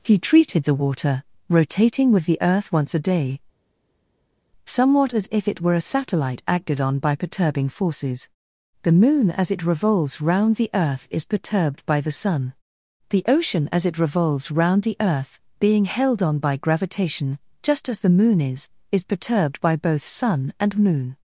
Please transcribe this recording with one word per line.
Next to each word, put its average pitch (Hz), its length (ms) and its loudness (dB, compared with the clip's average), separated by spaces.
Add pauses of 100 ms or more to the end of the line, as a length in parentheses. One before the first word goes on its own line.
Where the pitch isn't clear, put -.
He 214 140 4
treated 302 460 4
the 147 100 0
water, 139 500 -2 (240)
rotating 220 640 2
with 185 140 2
the 165 160 0
earth 185 320 0
once 151 220 -2
a 160 40 0
day, 147 400 -2 (1300)
somewhat 269 480 2
as 214 180 -2
if 214 160 -2
it - 140 -4
were 175 140 0
a 170 60 0
satellite 156 680 -2
acted 175 320 -2
on 135 200 -2
by 147 180 0
perturbing 151 500 -2
forces. 139 640 -4 (540)
The 165 100 4
moon 233 380 6
as 185 200 -2
it 175 140 -4
revolves 170 560 0
round 196 340 2
the 226 180 -2
earth 147 380 -2
is 165 140 -4
perturbed 185 600 -2
by 147 140 0
the 147 140 -4
sun. 135 400 -2 (560)
The 190 180 0
ocean 240 460 0
as 175 120 0
it 160 140 -2
revolves 156 500 0
round 170 340 2
the 226 180 -2
earth 151 400 -2 (180)
(being 208 280 2
held 240 360 0
on 151 160 0
by 143 160 0
gravitation 160 840 -2 (240)
just 285 260 -2
as 233 100 -4
the 190 100 2
moon 196 300 4
is) 135 300 -4 (240)
is 190 120 0
perturbed 185 540 -2
by 160 160 0
both 156 320 -2
sun 147 500 -2
and 202 220 0
moon. 143 380 0 (200)